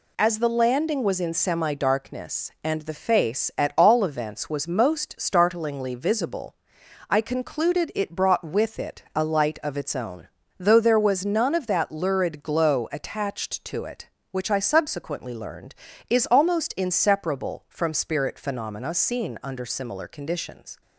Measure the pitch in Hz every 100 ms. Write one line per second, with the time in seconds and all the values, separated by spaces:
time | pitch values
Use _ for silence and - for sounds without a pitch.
0 | _ - 214 214 233 233 233 269 311 285
1 | 214 180 170 165 - 170 160 143 135 135
2 | - 123 87 - - _ 156 156 151 151
3 | - 226 120 120 - - 143 - 185 240
4 | 185 135 110 - - 151 170 180 269 311
5 | - - - 180 175 175 156 139 131 123
6 | 156 220 160 95 53 _ _ _ - -
7 | - 208 220 254 247 - 330 349 302 -
8 | 196 170 190 185 160 180 220 - 98 -
9 | _ 156 156 156 151 - 151 139 135 139
10 | 107 90 - _ _ _ 185 226 220 220
11 | 208 190 196 208 254 330 233 180 - 156
12 | 185 190 175 147 - 151 160 135 117 151
13 | - 214 202 - - - - 127 78 -
14 | - _ _ 185 - 202 202 311 302 -
15 | - 147 123 117 95 85 104 - - -
16 | _ 247 - 254 330 349 - - 185 -
17 | 202 196 170 135 110 85 _ - 165 156
18 | - 151 135 - - 127 110 104 127 175
19 | - 247 180 117 135 127 123 - 123 95
20 | 90 - 143 170 - - - - _